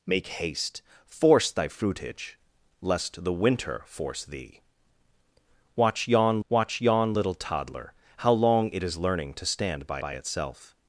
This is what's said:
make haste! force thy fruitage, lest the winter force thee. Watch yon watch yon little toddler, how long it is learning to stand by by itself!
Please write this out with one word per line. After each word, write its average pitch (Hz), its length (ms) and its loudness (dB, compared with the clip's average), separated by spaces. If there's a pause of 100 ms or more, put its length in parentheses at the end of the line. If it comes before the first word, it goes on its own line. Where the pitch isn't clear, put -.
make 92 200 0
haste! - 540 -8 (240)
force - 460 4
thy 85 160 -2
fruitage, - 720 -6 (420)
lest 90 420 -4
the 90 100 -2
winter 90 520 -2
force - 400 -10
thee. 69 360 -16 (1120)
Watch 113 320 2
yon 113 420 4
watch 113 320 0
yon 113 340 4
little 95 220 0
toddler, 67 580 -8 (240)
how 120 140 4
long 113 400 4
it 92 120 -4
is 82 140 -4
learning 85 360 -2
to - 120 -12
stand 78 400 -4
by 69 160 -8
by 71 160 -8
itself! - 640 -8 (140)